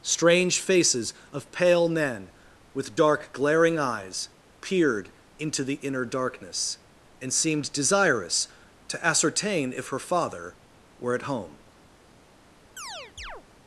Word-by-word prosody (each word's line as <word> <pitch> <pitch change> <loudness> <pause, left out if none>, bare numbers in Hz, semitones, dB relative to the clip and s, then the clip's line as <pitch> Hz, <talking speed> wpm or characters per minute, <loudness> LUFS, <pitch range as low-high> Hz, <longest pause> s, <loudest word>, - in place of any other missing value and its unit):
Strange 175 +1 +4
faces 165 - +3 0.2
of 140 -2 -11
pale 175 -1 +4
men, 135 - -3 0.4
with 135 0 -8
dark 150 -2 +2
glaring 160 +5 +3
eyes, 110 -10 -4 0.3
peered 140 - 0 0.3
into 150 -2 -3
the 135 +1 -3
inner 135 -3 -5
darkness, 125 +1 -4 0.4
and 130 0 -6
seemed 150 -5 +1
desirous 195 +8 +3 0.4
to - - -7
ascertain 160 -11 +2
if - - -8
her - - -5
father - - -4 0.4
were 125 0 -3
at 125 - -5
home. - - -8
145 Hz, 110 wpm, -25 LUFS, 125-165 Hz, 0.4 s, Strange